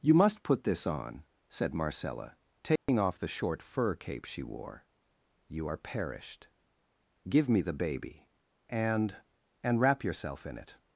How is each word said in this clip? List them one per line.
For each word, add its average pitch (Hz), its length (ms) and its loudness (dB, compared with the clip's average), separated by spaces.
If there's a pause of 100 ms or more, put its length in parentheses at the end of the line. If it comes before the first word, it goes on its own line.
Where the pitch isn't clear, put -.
"You 156 120 8
must 208 260 6
put - 220 2
this 92 240 0
on," 64 380 -6 (240)
said - 240 -4
Marcella, 73 640 -4 (260)
taking 143 340 2
off 95 220 0
the - 80 -4
short 82 380 -4
fur 110 320 -2
cape - 300 -8
she - 180 -8
wore. 58 420 -12 (640)
"You 80 180 -4
are 76 140 -4
perished. - 720 -8 (800)
Give 139 180 4
me 104 140 6
the 80 100 -2
baby, 71 560 -6 (400)
and 113 480 0 (460)
and 120 180 2
wrap 135 240 4
yourself 76 400 -4
in 62 140 -10
it." - 180 -18 (180)